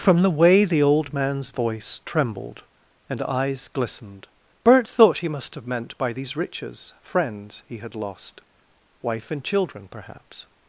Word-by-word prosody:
From 180 Hz, -2 st, +5 dB
the 195 Hz, -, +4 dB
way 175 Hz, +6 st, +7 dB
the 165 Hz, -6 st, +1 dB
old 145 Hz, 0 st, +3 dB
man's 140 Hz, -1 st, -3 dB
voice 115 Hz, -4 st, -2 dB
trembled 115 Hz, -, -3 dB, 0.5 s
and -, -, -5 dB
eyes 135 Hz, 0 st, -2 dB
glistened, 110 Hz, -6 st, -4 dB, 0.4 s
Bert 245 Hz, 0 st, +7 dB
thought 230 Hz, -3 st, +6 dB
he 170 Hz, -, -3 dB
must 145 Hz, -3 st, -6 dB
have 125 Hz, -5 st, -13 dB
meant 120 Hz, -2 st, -6 dB
by 125 Hz, -3 st, -2 dB
these 130 Hz, -1 st, -7 dB
riches -, -, -5 dB
friends 105 Hz, -, -4 dB
he 115 Hz, -3 st, -11 dB
had 115 Hz, +1 st, -12 dB
lost 100 Hz, -4 st, -8 dB, 0.6 s
wife 115 Hz, -2 st, -5 dB
and 145 Hz, -4 st, -6 dB
children, 180 Hz, -, -2 dB
perhaps. -, -, -16 dB
135 Hz, 155 wpm, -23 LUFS, 115-165 Hz, 0.6 s, way